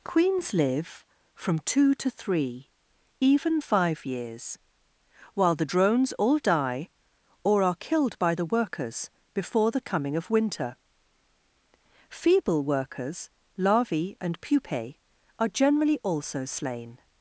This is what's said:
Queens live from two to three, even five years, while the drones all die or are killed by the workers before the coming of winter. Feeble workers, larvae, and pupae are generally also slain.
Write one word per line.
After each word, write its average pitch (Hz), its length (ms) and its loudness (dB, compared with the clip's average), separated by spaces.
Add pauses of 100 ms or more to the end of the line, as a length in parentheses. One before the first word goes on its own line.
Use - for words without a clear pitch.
Queens 370 480 0
live 147 540 -2 (300)
from 165 240 -2
two 277 340 2
to 269 160 -2
three, 135 640 -4 (480)
even 285 420 4
five 175 480 0
years, 120 500 -8 (800)
while 180 220 4
the 156 100 0
drones 208 540 2
all 254 180 4
die 147 540 0 (520)
or 202 200 2
are 180 140 2
killed 302 420 -2
by 170 160 2
the 170 100 -2
workers 165 640 -4 (240)
before 214 380 0
the 247 100 -2
coming 143 340 -4
of 165 140 -4
winter. 214 480 -2 (1300)
Feeble 220 520 2
workers, 139 680 -4 (260)
larvae, 196 640 0
and 170 220 -4
pupae 135 560 -2 (400)
are 226 100 0
generally 294 540 2
also 147 420 -4
slain. 120 540 -8 (220)